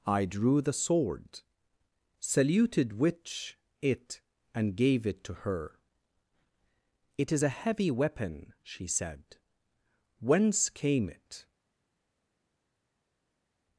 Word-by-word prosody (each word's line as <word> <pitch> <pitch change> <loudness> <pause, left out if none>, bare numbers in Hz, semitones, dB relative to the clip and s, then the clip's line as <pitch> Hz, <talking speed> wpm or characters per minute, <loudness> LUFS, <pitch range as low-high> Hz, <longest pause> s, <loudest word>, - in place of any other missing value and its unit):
I 100 -1 +2
drew 115 +10 +2
the 145 0 -1
sword, 150 +1 -1 0.8
saluted 155 - +3
which 165 +9 -2 0.2
it, - - -2 0.3
and 110 -4 -1
gave 125 0 +3
it 100 - -4
to - - -9
her. - - -6 1.4
"It 140 +2 -1
is 150 -2 +2
a 150 - +5
heavy 205 - -1
weapon," 115 - -3
she 95 - -12
said. 80 -4 -3 0.8
"Whence 205 - +4
came 140 - 0
it?" - - -17
140 Hz, 95 wpm, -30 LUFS, 105-160 Hz, 1.4 s, a